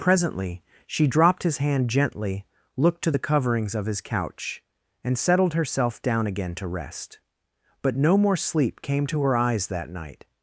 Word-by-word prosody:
Presently 95 Hz, -, +1 dB, 0.2 s
she 155 Hz, -, +2 dB
dropped 165 Hz, +6 st, +4 dB
his 165 Hz, -6 st, 0 dB
hand 140 Hz, -3 st, +1 dB
gently, 105 Hz, -6 st, -1 dB, 0.3 s
looked 170 Hz, +5 st, +2 dB
to 165 Hz, -, +2 dB
the 140 Hz, -3 st, +1 dB
coverings 120 Hz, -6 st, 0 dB
of 105 Hz, -2 st, -2 dB
his 105 Hz, -2 st, -3 dB
couch, -, -, -5 dB, 0.4 s
and 125 Hz, -1 st, -1 dB
settled 180 Hz, -2 st, +3 dB
herself 135 Hz, -7 st, -1 dB
down 115 Hz, -3 st, 0 dB
again 95 Hz, -4 st, -4 dB
to 95 Hz, +1 st, -7 dB
rest. 85 Hz, -5 st, -8 dB, 0.6 s
But 135 Hz, -2 st, 0 dB
no 155 Hz, +8 st, +5 dB
more 200 Hz, -2 st, +4 dB
sleep 150 Hz, -6 st, 0 dB
came 140 Hz, 0 st, -1 dB
to 155 Hz, 0 st, -2 dB
her 135 Hz, -2 st, +3 dB
eyes 120 Hz, -4 st, +1 dB
that 85 Hz, -3 st, -6 dB
night. 80 Hz, -6 st, -12 dB
130 Hz, 175 wpm, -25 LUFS, 105-155 Hz, 0.6 s, no